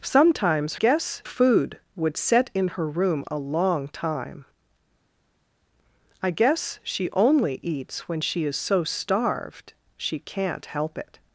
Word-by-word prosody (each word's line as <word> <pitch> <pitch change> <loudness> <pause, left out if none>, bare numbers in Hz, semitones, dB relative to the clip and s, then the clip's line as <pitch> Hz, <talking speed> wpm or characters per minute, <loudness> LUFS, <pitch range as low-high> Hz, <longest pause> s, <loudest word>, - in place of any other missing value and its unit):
Sometimes 180 - +4
guess 280 +4 +1
food 250 -2 +3 0.2
would 160 -4 -2
set 245 +2 +4
in 190 -1 +1
her 165 -3 -4
room 165 -2 0
a 150 - -4
long 155 +1 0
time. 155 -2 -6 1.8
I 185 -1 +1
guess 255 - +1
she 185 -2 -3
only 220 - +3
eats 150 -6 -6
when 165 -2 -3
she 165 +2 -1
is 145 -2 -2
so 190 -4 +1
starved 195 +7 -2 0.2
she - - -3
can't 195 -3 -4
help 155 +1 -4
it. - - -11
175 Hz, 130 wpm, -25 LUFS, 155-225 Hz, 1.8 s, Sometimes